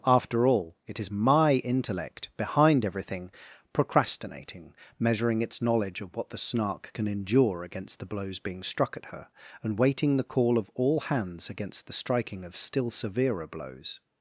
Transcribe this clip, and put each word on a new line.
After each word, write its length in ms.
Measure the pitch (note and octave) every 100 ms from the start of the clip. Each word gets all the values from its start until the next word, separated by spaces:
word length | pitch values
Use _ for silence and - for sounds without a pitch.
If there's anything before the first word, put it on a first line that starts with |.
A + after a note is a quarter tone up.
After 440 | - B2+ - A#2 B2+
all, 280 | A#2 E2+ - -
it 120 | G#2+
is 120 | G2
my 460 | G2+ A#2 D3+ D#3 C3
intellect, 720 | B2 B2+ B2 F#2 D2+ - - -
behind 480 | G#2+ C#3+ D#3 C#3+ G2+
everything, 460 | F#2 - F#2 F2+ - - - _
procrastinating, 1000 | - C3+ D3+ A#2+ - G#2 D2 - F#2 D#2 - - _
measuring 440 | A#2 G#2+ A#2 A2
its 200 | A2+ -
knowledge 380 | A#2 A#2 G2 F2+
of 160 | F#2+ A2+
what 140 | -
the 80 | -
Snark 560 | - A#2 G#2 F2 -
can 140 | - G#2
endure 560 | G2+ F#2+ A#2+ A#2+ F2
against 360 | F2+ F#2+ G2 -
the 60 |
blows 320 | F#2+ G#2 G2 F#2
being 240 | G2+ F#2
struck 340 | - - C3+
at 120 | - -
her, 220 | D2+ D2 _ - -
and 160 | A2+ G2+
waiting 380 | C3 C#3 D3 C#3
the 60 |
call 360 | - - A#2+ A#2
of 100 | G2
all 240 | - B2+ D#3
hands 500 | - C#3 F#2 E2+ -
against 380 | - G2+ - -
the 60 |
striking 520 | - - B2 - F#2+
of 100 | F2+
still 360 | - - C#3 A#2+
severer 560 | - A2 G2+ C3 F#2+ D#2
blows. 520 | D#2+ C2+ C2 - - _ _